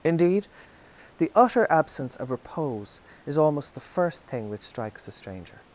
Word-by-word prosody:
Indeed, 175 Hz, +5 st, +4 dB, 0.7 s
the 330 Hz, +2 st, +1 dB
utter 235 Hz, -2 st, +7 dB
absence 145 Hz, -5 st, +2 dB
of 130 Hz, -, -8 dB
repose 125 Hz, -4 st, -6 dB, 0.2 s
is 145 Hz, -, -4 dB
almost 150 Hz, -2 st, +2 dB
the 135 Hz, -, -12 dB
first 175 Hz, +8 st, -2 dB
thing 115 Hz, -5 st, -7 dB
which 105 Hz, -3 st, -9 dB
strikes 110 Hz, -4 st, -7 dB
a -, -, -13 dB
stranger. 95 Hz, -4 st, -11 dB
145 Hz, 155 wpm, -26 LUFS, 115-170 Hz, 0.7 s, utter